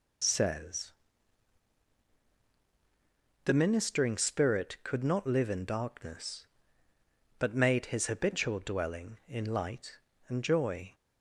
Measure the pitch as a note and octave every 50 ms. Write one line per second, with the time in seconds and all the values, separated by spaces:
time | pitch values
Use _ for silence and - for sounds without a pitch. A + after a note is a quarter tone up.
0 | _ _ _ _ - - - - A2 F2+ D#2 D2+ D#2 E2+ F2 - - - _ _
1 | _ _ _ _ _ _ _ _ _ _ _ _ _ _ _ _ _ _ _ _
2 | _ _ _ _ _ _ _ _ _ _ _ _ _ _ _ _ _ _ _ _
3 | _ _ _ _ _ _ _ _ _ - C3+ C#3+ D#3+ G3 A3 A3 - - - -
4 | C3+ A#2+ A2 - - - - - D3 C3 A2 G2 F#2 - - - _ - - B2
5 | B2+ C#3+ F3 G3 - C3 B2 C3 B2+ G#2 G2+ F2+ F2+ F2+ A2 A2 A#2+ A#2 - -
6 | - E2 D#2+ - - - - - - _ _ _ _ _ _ _ _ _ _ _
7 | _ _ _ _ _ _ _ _ B2 A2+ A2 C3 B2+ B2+ B2+ A#2+ - - - A2+
8 | - - D3 - - G3 F#3 - - B2+ G#2+ F#2+ F#2 - G2 F#2+ E2+ E2 E2+ E2+
9 | F2 G#2 A2+ - _ - C3+ A#2 G#2+ A2 A2+ G#2+ F2 F2+ A#2 - - - - -
10 | _ _ _ _ _ - B2 B2 A#2+ - D#3+ E3 C#3 A2 F2+ F2 F#2 F#2+ - _
11 | _ _ _ _